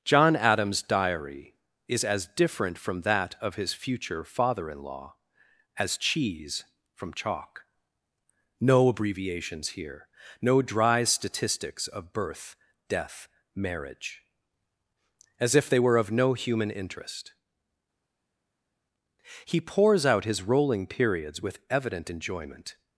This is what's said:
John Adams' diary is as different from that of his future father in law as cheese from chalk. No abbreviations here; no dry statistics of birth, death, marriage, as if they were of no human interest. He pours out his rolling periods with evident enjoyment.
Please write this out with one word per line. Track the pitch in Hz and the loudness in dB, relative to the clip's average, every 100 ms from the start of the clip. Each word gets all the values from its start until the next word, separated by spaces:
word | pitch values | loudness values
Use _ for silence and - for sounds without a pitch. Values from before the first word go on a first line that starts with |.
John | - 147 160 | 6 6 6
Adams' | 151 113 107 101 98 | 6 4 4 2 -2
diary | - 101 92 85 71 69 - _ _ _ - | 0 2 2 -2 -6 -12 -16 _ _ _ -6
is | 120 | -4
as | 110 104 | 0 -2
different | - - 170 - 95 85 | -4 0 0 2 -4 -4
from | - 92 | -6 -2
that | 104 104 90 - | 0 0 0 -6
of | 107 | -8
his | 98 92 | -4 -6
future | - - 120 - 80 | -6 -6 -6 -6 -8
father | 78 - 123 110 80 | -8 -2 0 0 -6
in | 71 | -10
law | 69 67 69 _ _ _ _ _ _ - | -10 -12 -14 _ _ _ _ _ _ -6
as | 98 - | -4 -2
cheese | - 165 120 78 73 - - _ _ | -2 -2 -2 -4 -10 -12 -12 _ _
from | _ 90 | _ -12
chalk. | 78 110 82 - - _ _ _ _ _ _ _ _ _ _ | -6 -6 -6 -8 -20 _ _ _ _ _ _ _ _ _ _
No | 123 131 127 | 6 6 6
abbreviations | 107 104 95 95 87 - 80 76 | 2 -2 -2 -6 -6 -8 -8 -8
here; | - 73 69 - _ - - | -8 -12 -12 -20 _ -20 -4
no | 120 131 | 2 4
dry | 127 104 113 120 | 2 2 4 4
statistics | 117 - 101 - 110 - 76 - - | 2 0 -2 -4 -4 -2 -6 -8 -10
of | 104 85 | -10 -8
birth, | 113 87 - - - _ _ _ | -6 -6 -8 -16 -20 _ _ _
death, | 92 76 - - _ _ | -4 -4 -14 -20 _ _
marriage, | 98 98 85 69 64 - - _ _ _ _ _ _ _ _ _ _ _ _ | -8 -6 -6 -8 -12 -14 -14 _ _ _ _ _ _ _ _ _ _ _ _
as | 123 | 4
if | 143 - | 4 6
they | 127 | 4
were | 123 117 | 6 4
of | 104 | 2
no | 113 131 | 2 2
human | 123 - 113 107 | 0 -2 -2 -2
interest. | 101 92 - - - - _ _ _ _ _ _ _ _ _ _ _ _ _ _ _ _ _ _ _ - - - | -4 -8 -10 -12 -14 -16 _ _ _ _ _ _ _ _ _ _ _ _ _ _ _ _ _ _ _ -20 -20 -2
He | 170 | -2
pours | - - 208 202 | 0 4 6 6
out | 139 107 101 | 4 4 2
his | 95 | -4
rolling | 92 131 147 107 92 | 2 2 2 0 -4
periods | - 120 87 76 76 | 0 2 2 -4 -8
with | 101 - _ | -10 -10 _
evident | 135 127 90 82 | -2 -2 -8 -8
enjoyment. | 85 - 90 73 - - - _ | -10 -8 -8 -10 -14 -18 -18 _